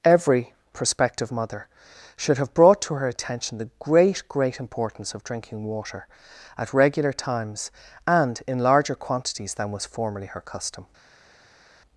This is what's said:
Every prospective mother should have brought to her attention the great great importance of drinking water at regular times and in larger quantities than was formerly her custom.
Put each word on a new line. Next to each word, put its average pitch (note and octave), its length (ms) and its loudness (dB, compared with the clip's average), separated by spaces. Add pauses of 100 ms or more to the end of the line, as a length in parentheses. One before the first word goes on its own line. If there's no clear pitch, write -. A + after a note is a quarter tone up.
Every D#3 520 4 (180)
prospective - 580 -2
mother A2+ 380 -8 (480)
should C#3+ 220 0
have C3+ 160 -4
brought F3+ 300 8
to - 100 -6
her C3+ 140 -4
attention A#2+ 500 -6
the A2 120 -8 (100)
great F3 500 4
great C3+ 320 -2
importance A2+ 520 -8
of G#2 120 -12
drinking A2 400 -10
water G#2+ 420 -8 (500)
at A2 160 -6
regular C#3 380 4
times A2+ 580 -8 (380)
and D3+ 400 2
in B2+ 120 -4
larger C3+ 360 4
quantities B2 600 -6
than G#2 180 -6
was G2+ 120 -8
formerly G#2 420 -8
her - 140 -12
custom. - 460 -12 (1080)